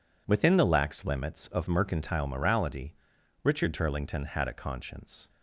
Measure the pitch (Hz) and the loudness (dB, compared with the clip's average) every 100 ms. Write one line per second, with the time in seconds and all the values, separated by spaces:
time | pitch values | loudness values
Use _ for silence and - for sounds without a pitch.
0 | _ _ - 104 160 190 110 76 71 - | _ _ 0 4 6 6 6 4 2 -2
1 | 95 69 71 - - - 82 87 101 82 | -2 -2 -2 -6 -4 -2 0 0 2 -2
2 | - 80 71 65 80 113 78 67 69 - | -2 -2 -2 0 0 2 0 -4 -10 -14
3 | _ _ _ _ 135 151 82 - 80 71 | _ _ _ _ 0 2 -2 0 0 0
4 | 71 76 71 80 64 - - 64 - - | -2 -4 -4 -4 -4 -4 -6 -6 -8 -14
5 | - - - _ | -12 -12 -12 _